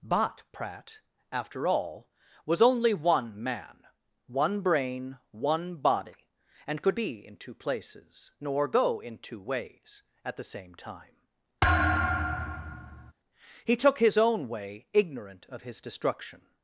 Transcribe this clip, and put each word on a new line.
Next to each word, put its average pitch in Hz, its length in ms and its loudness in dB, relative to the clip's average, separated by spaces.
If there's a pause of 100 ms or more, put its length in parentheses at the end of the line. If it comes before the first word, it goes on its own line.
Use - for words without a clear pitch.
But 170 380 0 (100)
Pratt, 104 500 -10 (300)
after 127 360 -4
all, 95 420 -2 (360)
was 160 160 2
only 233 320 6
one 139 480 2
man, 117 420 -6 (440)
one 160 340 0
brain, 131 580 0 (120)
one 160 440 -2
body, 117 540 0 (360)
and 151 160 -4
could 185 160 2
be 135 320 -4
in 104 100 -18
two - 180 -14
places, - 840 -8
nor 143 280 0
go 135 320 2
in 113 180 -12
two - 220 -10
ways, 113 640 -8 (220)
at 131 120 -8
the 117 80 -8
same 95 300 -6
time. - 420 -16 (2500)
He 233 100 4
took 269 240 4
his 226 180 6
own 220 300 4
way 104 460 -8
ignorant 127 560 0
of 123 140 -12
his 120 180 -8
destruction. - 640 -6 (180)